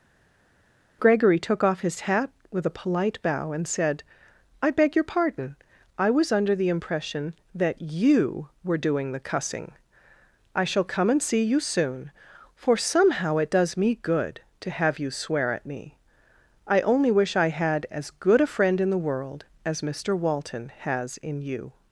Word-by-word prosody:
Gregory 225 -7 +6
took 210 +2 -1
off 190 -1 +3
his 175 -3 -3
hat 215 +7 +1 0.2
with 185 -3 -4
a 165 - -2
polite 185 +3 -2
bow 155 -2 -2
and 165 +3 -4
said: 150 -3 -1 0.6
"I - - +3
beg 310 -1 +3
your 315 -1 +4
pardon; 275 - -2 0.4
I 195 +3 +3
was 290 -1 +3
under 200 -1 +3
the 190 -1 0
impression 160 -2 -4 0.2
that 175 -3 -1
you 170 - +2 0.2
were 170 -3 0
doing 140 -4 -2
the 135 - -6
'cussing.' - - -5 0.8
I 190 - +1
shall 190 +2 +1
come 185 +3 0
and 285 +3 +3
see 225 -1 +1
you 255 +7 +2
soon, 145 - -2 0.4
for 250 -4 +2
somehow 230 - +3
it 155 - 0
does 180 -1 +2
me 225 +4 +1
good 165 -2 -2 0.2
to 185 - -8
have 160 -4 0
you 140 -3 -5
swear 135 -4 -1
at 120 - -7
me. 145 +1 -12 0.7
I 200 -1 +4
only 245 +5 +3
wish 200 -1 +3
I 165 -3 +4
had 155 -1 -1
as 150 -1 -8
good 190 - +4
a 300 - +5
friend 190 -8 +2
in 190 0 +2
the 190 - +1
world 140 -3 -5 0.2
as 160 -1 -3
Mister 155 +7 -2
Walton 145 -7 -4
has 125 -2 -4
in 150 -2 -7
you." 135 -5 -8
175 Hz, 170 wpm, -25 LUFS, 150-205 Hz, 0.8 s, Gregory